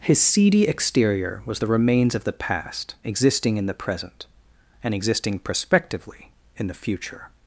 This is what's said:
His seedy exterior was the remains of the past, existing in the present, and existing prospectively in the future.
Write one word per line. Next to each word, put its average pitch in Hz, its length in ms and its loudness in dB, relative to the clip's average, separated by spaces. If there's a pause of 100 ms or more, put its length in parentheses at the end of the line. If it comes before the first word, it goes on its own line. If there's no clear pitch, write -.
His 147 160 4
seedy 202 480 4
exterior 101 760 0
was 113 140 -6
the 110 100 -2
remains 120 480 4
of 104 80 -4
the - 80 -2
past, - 720 -8
existing 113 540 2
in 98 100 -2
the 95 60 -4
present, - 560 -8 (560)
and 110 100 -2
existing 101 460 -2
prospectively - 880 -4 (260)
in 101 120 -4
the 82 60 -6
future. - 560 -8 (180)